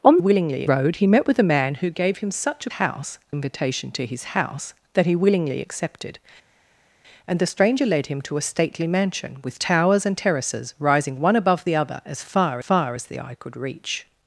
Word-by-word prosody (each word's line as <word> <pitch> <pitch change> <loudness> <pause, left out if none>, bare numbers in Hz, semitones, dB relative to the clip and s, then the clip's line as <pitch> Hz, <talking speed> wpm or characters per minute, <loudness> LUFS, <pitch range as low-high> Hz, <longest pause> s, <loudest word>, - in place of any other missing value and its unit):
On 275 +6 +10
willingly 190 - +2
road 140 +4 +2
he 200 - +3
met 230 +7 +6
with 275 -3 +3
a 195 -8 +5
man 140 -1 +2
who 180 +2 -2
gave 180 +3 -1
him 210 - -4
such 285 - -3
a - - -10
house 140 - -4
invitation 140 -2 -4
to 130 - -4
his 125 0 -9
house 140 - -4 0.2
that 185 -3 +4
he 175 - +3
willingly 175 -6 +2
accepted; - - -8 1.1
and 180 0 0
the 180 - +2
stranger 230 +10 +2
led 155 - 0
him 140 -2 -5
to 145 +1 -5
a - - -4
stately 165 +1 -1
mansion, 185 -5 -2
with 125 -1 -9
towers 190 +3 +3
and 195 -2 -2
terraces 135 - -2
rising 145 -2 +2
one 185 +7 +4
above 185 -7 +2
the 170 -3 0
other 150 -1 -2
as 140 - -9
far 175 -10 0
far 150 -2 +1
as 120 0 -9
the - - -10
eye - - -12
could - - -15
reach. - - -6
170 Hz, 200 wpm, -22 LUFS, 140-195 Hz, 1.1 s, On